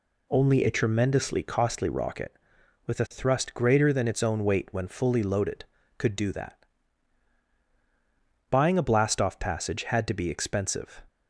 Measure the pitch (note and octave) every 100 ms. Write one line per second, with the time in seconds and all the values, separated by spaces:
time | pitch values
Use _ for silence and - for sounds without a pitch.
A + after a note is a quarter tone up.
0 | _ _ _ C3 C3+ C3+ - - A#2 A2+
1 | B2+ C3+ - - - - A#2+ - F2+ B1+
2 | A#1+ - - _ _ _ _ _ - A#2+
3 | A#2 - C3 C3 - - B2 C#3 D3 C3+
4 | A#2 G2+ A2+ A2 G#2 G2 - F#2+ F2+ -
5 | B2+ A#2+ G2+ G2 G2 - - _ _ _
6 | A#2+ G2+ G2+ - - _ _ _ _ _
7 | _ _ _ _ _ _ _ _ _ _
8 | _ _ _ _ _ C3 D#3 F#3 B2 A2
9 | A2 - G2 - F#2+ E2+ - E2+ - A#2
10 | A2 G2+ E2+ D2+ - G#2 F#2+ - - -
11 | - _